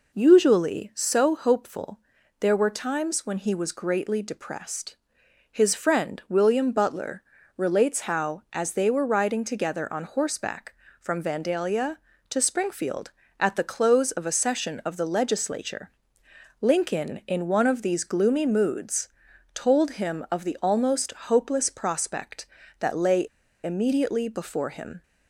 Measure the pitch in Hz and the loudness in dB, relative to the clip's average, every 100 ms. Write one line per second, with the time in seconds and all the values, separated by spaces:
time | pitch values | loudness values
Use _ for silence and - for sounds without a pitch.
0 | _ - 262 359 302 190 165 - 208 - | _ 2 8 10 10 6 4 -4 -8 -6
1 | - - 285 311 247 240 - - - 208 | 0 2 2 2 2 2 0 -10 -10 -14
2 | _ _ _ _ 208 208 208 208 254 285 | _ _ _ _ 2 4 2 -2 -4 -4
3 | 320 320 - 196 202 185 170 - 175 180 | -2 -4 -4 -4 -2 -2 -4 -4 -2 -2
4 | - 214 208 156 - - - - - - | -2 -4 -4 -12 -12 -14 -10 -10 -12 -20
5 | _ _ _ _ _ - 214 - 311 294 | _ _ _ _ _ 0 0 2 2 2
6 | 156 - _ 185 208 247 262 220 202 165 | 0 -10 _ 4 4 4 0 2 0 -2
7 | - 190 _ _ _ - 185 190 269 - | -10 -12 _ _ _ -4 0 4 2 0
8 | - 165 156 165 _ 170 170 - 202 262 | -4 -2 -2 -6 _ -6 -4 0 2 2
9 | 269 208 202 220 226 233 165 160 160 156 | 0 0 0 -2 -4 -4 -4 -4 -6 -8
10 | 165 - 302 - - - - _ - _ | -4 -2 -2 -2 -6 -8 -14 _ -20 _
11 | - 170 165 151 165 170 180 214 269 320 | -6 -4 -4 -4 -4 -4 -2 -2 -4 -6
12 | _ _ _ 269 - - 392 - 139 - | _ _ _ -2 0 -2 -4 -4 -6 -6
13 | - _ _ _ 196 - - - 226 247 | -10 _ _ _ -2 -2 -6 0 4 4
14 | 262 - 165 - 247 247 - 156 165 175 | 2 -4 -4 -2 -2 -2 -6 -6 -8 -4
15 | 165 185 247 208 - - - - - _ | -2 0 0 -2 -4 -8 -8 -12 -16 _
16 | _ _ _ - - _ 226 339 349 170 | _ _ _ -20 -20 _ 2 4 2 -2
17 | 147 - - 180 175 196 247 254 202 175 | -4 -10 -4 -4 0 2 2 2 0 -2
18 | - 175 208 277 294 214 190 - - - | -2 2 2 2 2 2 2 -2 -6 -6
19 | - _ _ - _ - 247 277 302 254 | -6 _ _ -20 _ -2 4 4 4 -2
20 | 185 160 - 175 180 - 185 214 254 269 | -4 -4 -4 -4 -4 -2 0 2 2 0
21 | - - - 233 240 269 254 - 185 165 | -4 -10 2 2 2 -2 -2 -2 -4 -2
22 | - 160 - - - - - _ 147 160 | -4 -6 -8 -18 -20 -20 -20 _ -4 0
23 | 180 185 - _ _ _ 170 180 240 277 | 2 2 0 _ _ _ -6 0 0 2
24 | 277 233 233 226 - 156 135 - - 180 | 0 -2 -4 -6 -6 -6 -6 -8 -14 -16
25 | _ _ | _ _